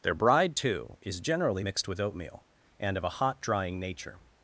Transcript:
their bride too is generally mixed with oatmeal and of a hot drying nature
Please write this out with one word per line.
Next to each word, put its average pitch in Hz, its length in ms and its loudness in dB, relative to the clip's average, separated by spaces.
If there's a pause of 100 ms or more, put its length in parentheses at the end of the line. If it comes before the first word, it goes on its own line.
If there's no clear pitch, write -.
their 87 120 2
bride 139 420 4
too 87 460 -2
is 92 180 -6
generally 143 440 0
mixed 98 280 -2
with 95 140 -4
oatmeal 90 440 -6 (340)
and 98 180 0
of 180 80 0
a - 160 -2
hot 135 200 0
drying 95 380 0
nature 92 400 -8 (240)